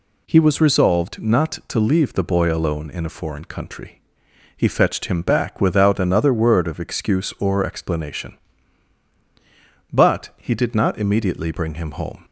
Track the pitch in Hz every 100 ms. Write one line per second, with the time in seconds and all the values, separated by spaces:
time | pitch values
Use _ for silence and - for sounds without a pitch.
0 | _ _ _ 160 156 147 156 143 110 87
1 | 87 - 110 120 156 - - 120 107 165
2 | 139 - 85 87 85 80 80 76 78 90
3 | 82 - 82 73 - - 76 - - _
4 | _ _ _ _ _ _ 113 - 95 -
5 | - 87 - 147 80 - 95 98 98 98
6 | 90 95 139 113 117 101 85 78 82 -
7 | - 92 - - 98 98 90 - - 85
8 | 76 - - - _ _ _ _ _ _
9 | _ _ _ _ _ _ _ _ _ 123
10 | 170 104 - _ - 113 120 110 147 147
11 | 101 107 101 - 82 80 80 76 80 78
12 | 80 - -